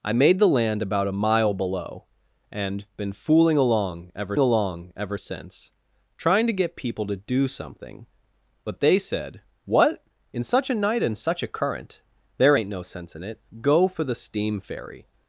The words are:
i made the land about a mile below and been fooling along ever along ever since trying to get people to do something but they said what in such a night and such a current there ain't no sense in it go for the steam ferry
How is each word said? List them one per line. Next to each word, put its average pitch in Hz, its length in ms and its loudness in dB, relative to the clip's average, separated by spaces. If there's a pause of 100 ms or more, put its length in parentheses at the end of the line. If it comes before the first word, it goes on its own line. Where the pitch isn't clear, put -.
i 107 100 -2
made 151 260 4
the 202 80 6
land 113 340 2
about 98 260 0
a 98 40 -2
mile 107 420 2
below 92 520 -6 (460)
and 101 340 -6 (120)
been 101 160 -6
fooling 160 440 4
along 101 580 0
ever 101 240 -4
along 101 580 0
ever 101 200 -6
since - 560 -12 (460)
trying 214 300 2
to 226 60 0
get 180 220 -2
people 110 320 -4
to 101 80 -2
do 127 320 0
something 69 600 -12 (560)
but 104 160 -8
they 165 180 4
said 78 440 -6 (240)
what 120 380 2 (300)
in 123 100 -4
such 262 260 0
a 247 60 0
night 214 280 -2
and 110 140 -2
such - 260 -4
a 117 40 -6
current - 540 -6 (360)
there 139 180 8
ain't 104 160 2
no 95 120 -4
sense 87 340 -10
in 82 80 -10
it 107 180 -8 (180)
go 156 300 4
for - 160 -4
the 127 100 -2
steam 107 460 -2
ferry - 480 -12 (180)